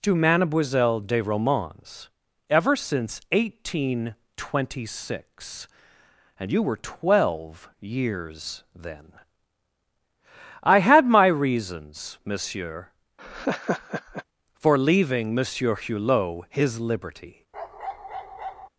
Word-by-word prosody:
to 200 Hz, -3 st, +2 dB
Mademoiselle 155 Hz, -8 st, +2 dB
de 115 Hz, +3 st, -1 dB
Romans 105 Hz, +1 st, -4 dB, 0.4 s
ever 250 Hz, -, +4 dB
since 135 Hz, -, -4 dB
eighteen 145 Hz, -, -2 dB, 0.2 s
twenty 130 Hz, -5 st, -5 dB
six, -, -, -14 dB, 0.7 s
and -, -, -8 dB
you -, -, +1 dB
were -, -, -2 dB
twelve 85 Hz, -, -1 dB
years 100 Hz, -9 st, -6 dB
then" 80 Hz, -3 st, -15 dB, 1.5 s
"I 200 Hz, -, +8 dB
had 280 Hz, -, +8 dB
my 215 Hz, -5 st, +8 dB
reasons, 110 Hz, -, -2 dB
monsieur, 95 Hz, -4 st, -7 dB, 1.6 s
for 150 Hz, -3 st, +4 dB
leaving 130 Hz, -, +2 dB
Monsieur 125 Hz, -2 st, -1 dB
Hulot 100 Hz, -6 st, -2 dB
his 135 Hz, -5 st, -1 dB
liberty." 115 Hz, -1 st, -7 dB
120 Hz, 85 wpm, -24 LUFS, 100-160 Hz, 1.6 s, I